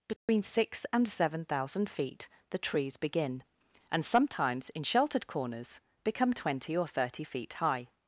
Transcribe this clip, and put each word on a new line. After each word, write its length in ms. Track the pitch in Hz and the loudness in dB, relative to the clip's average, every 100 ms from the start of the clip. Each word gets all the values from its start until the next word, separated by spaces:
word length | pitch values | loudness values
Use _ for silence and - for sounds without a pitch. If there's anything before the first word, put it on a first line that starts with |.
| - | -8
Between 360 | 214 - 220 | -6 2 2
six 420 | 196 - 220 - - | 2 0 0 -2 0
and 160 | 240 226 | 2 2
seven 380 | - 160 160 | 2 2 0
thousand 440 | 160 143 135 196 208 | -2 -2 0 0 -2
feet 380 | - 135 - - _ _ | -2 -4 -4 -12 _ _
the 80 | - | -6
trees 400 | - 156 139 - | 0 0 0 -4
begin, 460 | 151 165 143 131 - _ _ _ _ | -2 0 0 -4 -10 _ _ _ _
and 140 | 165 | -2
sometimes 640 | 156 240 285 - 139 123 - | 4 4 4 2 0 0 -6
in 120 | - | -4
sheltered 440 | 147 240 294 262 - | 2 2 4 0 -2
corners 540 | 156 123 117 120 - _ _ | -4 -2 -6 -8 -12 _ _
become 300 | - - 247 | -4 2 0
twenty 440 | 240 160 135 - 165 | 2 -2 -2 -2 -2
or 100 | 165 | 0
thirty 380 | - 123 - | 0 -2 -2
feet 300 | 156 127 - | -6 -6 -8
high. 340 | - 160 127 123 _ | -2 0 0 -6 _